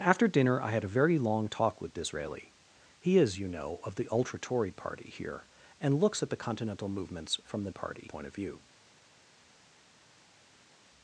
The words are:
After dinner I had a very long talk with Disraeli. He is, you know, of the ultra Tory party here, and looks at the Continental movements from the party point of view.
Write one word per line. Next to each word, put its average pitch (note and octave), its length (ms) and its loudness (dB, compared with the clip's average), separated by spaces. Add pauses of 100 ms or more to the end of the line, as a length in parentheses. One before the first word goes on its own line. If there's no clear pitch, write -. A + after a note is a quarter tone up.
After G3 260 6
dinner C3 320 6
I A#2 120 -2
had A2 120 2
a G#2 40 -4
very C#3+ 320 4
long A2 280 2
talk A2 320 0
with E2 140 -10
Disraeli. D2+ 600 -6 (460)
He F#3 200 6
is, G#2+ 180 4
you G2 100 -4
know, E2 360 -6
of F#2+ 140 -8
the B2 140 -4
ultra A#2 280 0
Tory A#2 320 -2
party - 360 -10
here, - 380 -8 (340)
and C#3+ 220 2
looks G#3 220 2
at - 80 -4
the - 40 -2
Continental G#2+ 540 -4
movements F2+ 540 -6
from G#2 220 -4
the F#2+ 40 -4
party - 380 -8
point D2+ 200 -10
of - 80 -14
view. F2 260 -6 (2500)